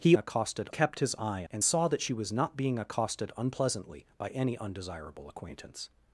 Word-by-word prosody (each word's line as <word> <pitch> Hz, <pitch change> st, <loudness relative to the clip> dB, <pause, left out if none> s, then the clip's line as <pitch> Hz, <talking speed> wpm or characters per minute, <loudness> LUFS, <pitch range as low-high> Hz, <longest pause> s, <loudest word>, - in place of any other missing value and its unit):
He 170 Hz, 0 st, +10 dB
accosted 110 Hz, -, -2 dB
kept 150 Hz, -2 st, +1 dB
his 140 Hz, -, +2 dB
eye 105 Hz, -5 st, -3 dB
and 105 Hz, -1 st, -3 dB
saw 165 Hz, +9 st, +6 dB
that 145 Hz, -, 0 dB
she 130 Hz, -, 0 dB
was 110 Hz, -3 st, -4 dB
not 130 Hz, +4 st, 0 dB
being 135 Hz, -3 st, 0 dB
accosted 110 Hz, 0 st, -2 dB
unpleasantly 125 Hz, -3 st, -2 dB
by -, -, -5 dB
any 130 Hz, -2 st, -1 dB
undesirable 95 Hz, -7 st, -10 dB
acquaintance. -, -, -12 dB
115 Hz, 175 wpm, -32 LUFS, 105-135 Hz, -, He